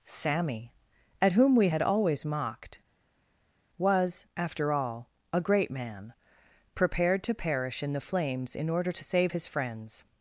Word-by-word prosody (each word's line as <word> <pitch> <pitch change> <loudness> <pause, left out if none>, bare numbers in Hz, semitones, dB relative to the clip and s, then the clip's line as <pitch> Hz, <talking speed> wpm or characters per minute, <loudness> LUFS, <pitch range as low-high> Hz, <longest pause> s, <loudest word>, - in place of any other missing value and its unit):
Sammy, 145 -7 -2 0.5
at 195 -1 +6
whom 260 +5 +7
we 210 -6 +6
had 160 -2 0
always 185 -8 +2
mocked, 150 -1 -5 1.0
was, 185 -1 +1
after 160 -4 -2
all, 120 -4 -3 0.2
a 175 - +2
great 200 -1 +2
man, 115 -4 -9 0.6
prepared 180 +1 +2
to 235 - 0
perish 130 - -2
in 145 0 -3
the 140 - -2
flames 130 -6 -3
in 155 +3 -3
order 180 +2 0
to - - -5
save 180 -1 +2
his 170 -1 -2
friends! 115 -6 -5
160 Hz, 145 wpm, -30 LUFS, 130-180 Hz, 1.0 s, whom